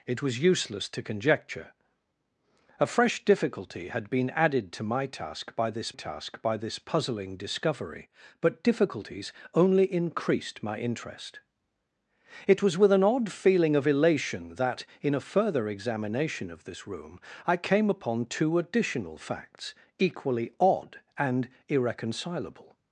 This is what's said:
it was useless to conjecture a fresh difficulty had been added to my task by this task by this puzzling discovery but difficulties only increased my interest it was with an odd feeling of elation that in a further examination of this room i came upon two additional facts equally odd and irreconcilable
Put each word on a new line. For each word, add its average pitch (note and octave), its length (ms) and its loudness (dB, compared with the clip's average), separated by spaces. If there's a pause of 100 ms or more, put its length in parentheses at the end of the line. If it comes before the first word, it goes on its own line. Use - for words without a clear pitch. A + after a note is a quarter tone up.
it B2 160 -4
was B2+ 200 -2
useless D#3+ 480 0
to A#2+ 140 -8
conjecture A2 680 -2 (1040)
a C#3+ 80 4
fresh - 360 2
difficulty C3 680 0
had A2+ 200 -6
been B2+ 220 0
added C#3+ 420 0
to - 100 -8
my A#2+ 220 -2
task - 500 -12
by A2+ 140 0
this A2 220 -6
task - 520 -12
by A2 140 0
this G#2+ 220 -8
puzzling G#2 580 -4
discovery G2 720 -6 (320)
but - 240 0
difficulties A#2 720 0 (200)
only F#3+ 380 6
increased - 720 -2
my A2 160 -6
interest - 600 -8 (1040)
it G3 160 6
was F3+ 160 2
with G3 140 8
an F#3+ 120 6
odd A3+ 280 2
feeling F3 440 4
of C#3 120 4
elation C#3 680 2
that B2 300 -2 (160)
in C#3+ 120 0
a C3 60 0
further D#3+ 480 0
examination G#2+ 800 -4
of E2 140 -16
this - 240 -14
room E2 320 -12 (260)
i F3+ 120 2
came G3+ 320 2
upon A#2+ 360 -2
two D#3+ 320 0
additional C3+ 600 -2
facts - 560 -12 (260)
equally B2 600 -2
odd - 400 0 (180)
and B2+ 320 0 (180)
irreconcilable B2 1120 -4 (140)